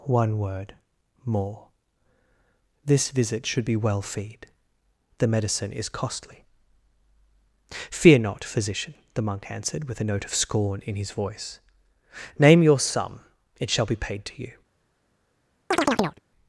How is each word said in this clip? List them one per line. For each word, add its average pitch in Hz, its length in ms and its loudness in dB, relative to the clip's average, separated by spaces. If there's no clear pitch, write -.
One 113 340 2
word 95 360 -8
more. 107 420 -4
This 143 280 2
visit 120 340 -2
should 120 200 -4
be 113 100 0
well 104 260 0
feed, - 460 -12
the 123 80 2
medicine 107 440 -2
is - 180 -8
costly." - 560 -10
"Fear - 500 6
not, 104 240 -4
physician," 107 520 -6
the - 80 -2
monk 101 300 -6
answered 135 360 -8
with 113 140 -8
a - 20 -2
note 104 220 -2
of - 80 -10
scorn 101 480 -2
in 104 140 -8
his 101 160 -8
voice; - 480 -8
"name 160 240 10
your 151 160 8
sum, 98 420 -6
it 117 100 -6
shall - 160 0
be 110 100 -2
paid 101 300 -10
to - 160 -14
you." - 160 -14